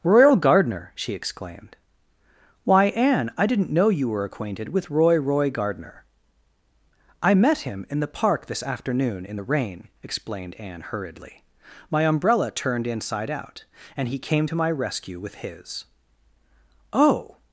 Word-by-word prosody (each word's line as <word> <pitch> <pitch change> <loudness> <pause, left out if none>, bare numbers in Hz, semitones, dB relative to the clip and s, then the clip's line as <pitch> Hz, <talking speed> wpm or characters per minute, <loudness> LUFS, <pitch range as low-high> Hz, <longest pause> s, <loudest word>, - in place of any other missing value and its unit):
"Royal 245 +11 +9
Gardner!" - - +3
she - - -5
exclaimed. - - -9 0.9
"Why, 190 +1 +6
Anne, 200 - +2
I 200 - +3
didn't 210 -5 0
know 180 +8 +4
you 140 - 0
were 105 -2 -2
acquainted 105 +1 -8
with 180 -1 -2
Roy 165 +3 +5
Roy 140 -1 0
Gardner!" 105 -5 -6 1.2
"I 200 +4 +5
met 270 +11 +5
him 95 -1 -8
in 145 - -4
the 150 - -1
park - - -1
this - - -5
afternoon 125 -8 -3
in 105 +1 -9
the 100 - -7
rain," 120 - -3 0.2
explained 95 -5 -7
Anne 90 -6 -13
hurriedly. - - -11 0.5
"My 155 0 +2
umbrella 175 +9 +2
turned 120 -3 -2
inside 115 -2 -4
out - - -8 0.3
and 135 -2 -2
he 135 +2 -5
came 155 +1 0
to 165 +1 -2
my 160 - +1
rescue 130 - -4
with 105 +2 -11
his." - - -10 1.1
"Oh!" - - +3
140 Hz, 150 wpm, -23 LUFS, 110-175 Hz, 1.2 s, Royal